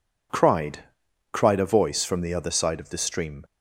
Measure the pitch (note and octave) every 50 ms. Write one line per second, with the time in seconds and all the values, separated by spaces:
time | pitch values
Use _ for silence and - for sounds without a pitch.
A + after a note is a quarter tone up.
0 | _ _ _ _ _ _ - - - D3+ A2 E2 D2+ D2 D2 - - _ _ _
1 | _ _ _ _ _ _ - - - A2 G2+ F#2+ G2 F#2 - G#2+ F2+ D2 - -
2 | - - F#2+ F2 F2 E2+ F2 F2 D#2 E2+ - - - E2 E2 D2+ D2 - - E2+
3 | - - - F#2 E2 D#2 D2 C#2 D#2+ _ _ _